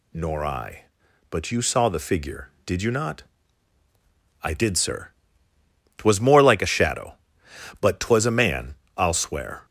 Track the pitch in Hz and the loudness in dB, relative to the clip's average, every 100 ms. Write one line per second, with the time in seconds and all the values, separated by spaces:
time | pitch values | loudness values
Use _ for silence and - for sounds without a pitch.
0 | _ 80 82 76 73 65 52 - _ _ | _ -8 -6 -4 -6 -6 -10 -16 _ _
1 | _ _ _ 82 - 120 120 131 117 82 | _ _ _ -10 -6 -4 -2 0 0 -2
2 | - 90 69 69 - _ - 90 110 127 | -2 -4 -4 -12 -16 _ -6 -4 -2 -4
3 | 156 151 _ _ _ _ _ _ _ _ | -6 -10 _ _ _ _ _ _ _ _
4 | _ _ _ _ - 78 113 90 - 60 | _ _ _ _ -8 -2 -2 -2 -4 -6
5 | - _ _ _ _ _ _ _ _ - | -14 _ _ _ _ _ _ _ _ 0
6 | 107 101 123 147 135 104 87 - 76 62 | 2 4 6 8 8 6 0 0 0 0
7 | - - _ _ _ - - - 101 - | -12 -20 _ _ _ -20 -20 -2 -2 -2
8 | - 110 117 113 113 67 64 - _ - | 2 2 4 0 0 -2 -8 -18 _ -2
9 | 85 - - 76 62 - _ | 0 0 -4 -8 -8 -14 _